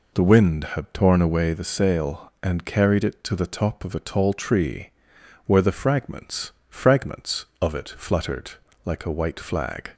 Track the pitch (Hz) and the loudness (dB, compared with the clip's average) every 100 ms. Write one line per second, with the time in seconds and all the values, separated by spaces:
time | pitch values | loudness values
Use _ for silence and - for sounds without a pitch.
0 | _ - 90 113 95 78 71 - 90 - | _ 0 6 6 6 2 -6 -8 -10 2
1 | 95 90 82 82 82 82 87 - 98 85 | 4 6 4 2 0 -2 -6 0 0 2
2 | 73 85 - _ 95 87 - - 101 101 | -2 -6 -16 _ -4 -4 -2 2 4 4
3 | 104 - - 92 87 - 107 - - - | 0 -6 -8 -4 -4 -2 -4 -4 -8 -8
4 | - 101 98 98 - 101 76 - - _ | -4 0 0 -2 0 0 0 -6 -14 _
5 | _ - - - - 98 95 - 131 139 | _ -20 -20 -14 2 4 4 0 0 -2
6 | - - - - - _ _ - 131 135 | -4 -16 -12 -12 -12 _ _ 0 4 4
7 | - - - - - _ 87 73 - - | 0 -12 -8 -10 -10 _ -4 -4 -10 -16
8 | - 87 - 65 - - _ _ - 82 | -2 -2 -2 -8 -10 -20 _ _ -8 -6
9 | 87 80 82 - - 87 64 50 - | -6 -4 -4 -6 -6 -4 -4 -8 -14